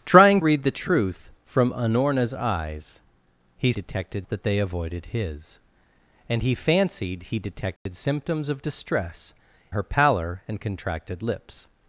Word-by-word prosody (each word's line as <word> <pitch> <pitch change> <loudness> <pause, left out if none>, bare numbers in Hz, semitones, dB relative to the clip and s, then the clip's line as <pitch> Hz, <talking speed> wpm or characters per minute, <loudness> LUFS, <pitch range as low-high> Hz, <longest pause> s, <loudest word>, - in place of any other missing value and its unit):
Trying 195 +2 +11
read 150 -5 +3
the 135 - +3
truth 95 - 0
from 125 -1 +2
Unorna's 125 +1 +1
eyes, 80 -9 -4 0.6
he 125 - +2
detected 95 -1 -5
that 105 - -6
they 100 -1 +1
avoided 85 -3 -4
his, 85 -6 -6 0.7
and 115 -1 0
he 125 +1 +2
fancied 140 - +1
he 110 +5 -4
detected 95 -1 -7
symptoms 150 - -2
of 145 -2 -4
distress 85 - -3 0.4
her - - -3
pallor 100 - +2
and 105 -2 -7
contracted 90 -4 -6
lips. - - -5
105 Hz, 130 wpm, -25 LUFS, 90-140 Hz, 0.7 s, Trying